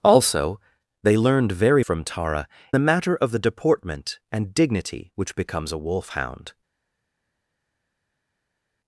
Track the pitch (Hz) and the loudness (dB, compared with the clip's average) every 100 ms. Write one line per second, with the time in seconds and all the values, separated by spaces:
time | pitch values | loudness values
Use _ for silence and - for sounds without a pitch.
0 | 202 131 117 80 76 101 _ _ _ _ | 8 6 4 0 -2 -6 _ _ _ _
1 | 104 110 120 135 113 90 110 143 120 85 | 2 4 4 2 0 2 4 4 2 -2
2 | 78 - 80 76 73 - _ 135 151 170 | -4 -6 -4 -4 -6 -18 _ 0 2 0
3 | 180 175 123 113 113 - 156 160 90 73 | -2 -2 -2 0 -2 -2 0 0 -2 -10
4 | - - _ 107 101 98 160 101 - - | -10 -16 _ -6 -4 0 0 0 -4 -14
5 | - - 95 - 90 82 78 80 78 92 | -14 -8 -6 -6 -6 -6 -6 -8 -4 -6
6 | - 71 64 65 - _ _ _ _ _ | -6 -8 -8 -10 -20 _ _ _ _ _
7 | _ _ _ _ _ _ _ _ _ _ | _ _ _ _ _ _ _ _ _ _
8 | _ _ _ _ _ _ _ _ | _ _ _ _ _ _ _ _